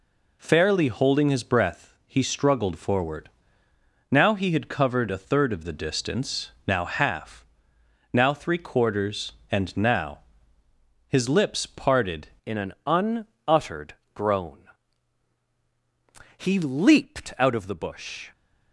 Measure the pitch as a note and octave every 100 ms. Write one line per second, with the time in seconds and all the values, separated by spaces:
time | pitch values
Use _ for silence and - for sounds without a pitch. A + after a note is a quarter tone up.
0 | _ _ _ _ - D#3+ G3 G3 C#3+ G#2
1 | C3+ C#3 D3 C3+ - A#2+ F#2 - - _
2 | _ C3+ B2+ - C#3+ C3+ G2+ E2 - G2
3 | E2 D2+ - _ _ _ _ _ _ _
4 | _ C3+ F#3 G#3 F#3+ D#3+ - - C3+ B2
5 | A2+ F#2 - C#3+ C#3 F#2+ D#2+ D2+ D#2 -
6 | - A2 C#3 - - _ - F#2 E2+ -
7 | C#3+ D#2 - - _ _ _ _ _ _
8 | _ A#2+ C3 D3 - E3+ - B2+ A2+ G#2
9 | G2+ G#2 - - _ G#2 F#2 - A2 A2
10 | D2+ D2+ _ _ _ _ _ _ _ _
11 | _ C#3 B2 E3 G3 - - - - C3
12 | F#2+ E2 - _ - G#2+ F#2+ - - E3+
13 | G#3+ A3+ G#3 _ - D#3 - D#2 D2+ -
14 | _ - G#2 G2 E2+ C#2+ - _ _ _
15 | _ _ _ _ _ _ _ _ _ _
16 | _ - - _ F#3 G3 D3+ C3 A3+ D4+
17 | - - - - C3 A#2 F#2 F2 E2+ -
18 | - - - _ _ _ _